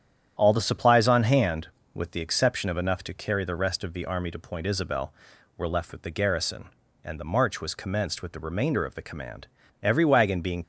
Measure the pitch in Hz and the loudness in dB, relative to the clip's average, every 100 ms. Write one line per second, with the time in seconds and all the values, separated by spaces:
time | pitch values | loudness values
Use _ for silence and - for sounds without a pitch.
0 | _ _ _ - 104 110 - 113 120 120 | _ _ _ 4 6 6 0 4 6 6
1 | 113 120 113 135 95 80 - _ _ 95 | 6 4 6 4 2 -2 -8 _ _ -8
2 | 90 87 82 - 127 - 98 87 92 92 | -6 -6 -4 0 0 0 -4 -2 0 -2
3 | - 92 - 101 90 85 92 - 87 90 | -6 -10 -4 -2 -2 -2 -2 -2 -6 -6
4 | 82 92 87 85 - 85 87 98 82 69 | -6 -4 -4 -8 -10 -6 -4 -4 -2 -4
5 | 69 _ - - _ - 85 85 - - | -6 _ -20 -20 _ -8 -2 -2 -4 -12
6 | 90 82 101 85 - 50 - _ _ _ | -10 -2 0 0 -4 -8 -16 _ _ _
7 | 85 78 80 104 123 - 80 - - 107 | -12 -10 -2 0 0 -2 -8 -8 -4 -2
8 | 92 - 87 80 78 90 147 120 69 - | -4 -6 -10 -8 -6 -2 0 0 -2 -8
9 | - 78 64 53 - _ _ _ 104 127 | -12 -12 -10 -14 -18 _ _ _ 0 2
10 | 160 131 107 90 90 87 | 4 6 4 2 -2 -4